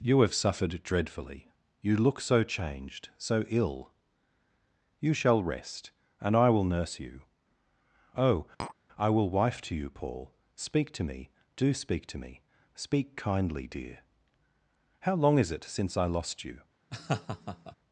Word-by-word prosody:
You 130 +2 +6
have 110 - +5
suffered 85 +1 0
dreadfully; 85 -6 -4 0.3
you 105 +1 +2
look 130 +6 +3
so 120 -3 +5
changed, 70 - -7
so 110 -1 0
ill. 100 - -1 1.1
You 155 +1 +2
shall 120 -7 +4
rest, 85 - -7 0.3
and 100 +2 +1
I 120 +2 +8
will 110 -4 +5
nurse 85 -2 -1
you. 65 +1 -13 1.0
Oh, - - +3 0.5
I 105 +1 +2
will 110 -3 +3
wife 100 +6 +1
to 85 - -6
you, 70 -2 -7
Paul. 65 +1 -10 0.2
Speak 150 -2 -1
to 95 - -4
me, 65 -4 -9 0.3
do 135 +2 +3
speak 130 - -4
to - - -10
me: 65 0 -14 0.3
speak 140 -1 -2
kindly, 90 - -2
dear! - - -11 1.0
How 185 +1 +1
long 145 -4 +5
is 95 -11 +3
it 75 - -7
since 95 -3 -4
I 90 -2 +2
lost 85 -1 -3
you?" - - -13
95 Hz, 145 wpm, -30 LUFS, 80-120 Hz, 1.1 s, I